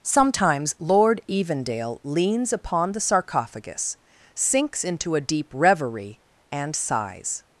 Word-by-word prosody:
Sometimes 190 - +3
Lord 205 +6 +4
Evandale 130 -12 -3
leans 195 - 0
upon 180 -4 -1
the 220 - -6
sarcophagus, 190 -3 -1 0.4
sinks 280 +2 +2
into 170 -2 -4
a 155 - +1
deep 150 +1 -3
reverie, 130 - +2 0.3
and 145 +1 -4
sighs. - - -3
170 Hz, 110 wpm, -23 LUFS, 145-200 Hz, 0.4 s, Lord